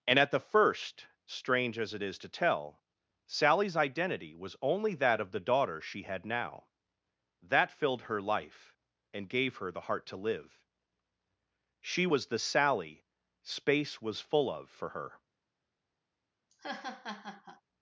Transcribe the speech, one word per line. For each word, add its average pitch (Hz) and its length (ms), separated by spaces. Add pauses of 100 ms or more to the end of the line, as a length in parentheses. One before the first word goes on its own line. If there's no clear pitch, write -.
And 131 120
at 139 120
the 139 80
first - 680 (180)
strange 123 540
as 104 140
it 104 80
is 98 180
to 98 100
tell 82 540 (440)
Sally's 165 500
identity 135 580
was 92 280
only 190 340
that 123 240
of 95 120
the 104 80
daughter 101 400
she 98 220
had 95 240
now, 107 380 (760)
that 147 300
filled 131 340
her 107 160
life, 98 560 (380)
and 98 160
gave 127 280
her 92 120
the 90 120
heart - 260
to 101 80
live. 95 500 (1120)
She - 280
was 147 220
the 113 120
Sally 113 640 (400)
space - 580
was 110 200
full 143 280
of 73 200
for - 220
her. 71 300 (2500)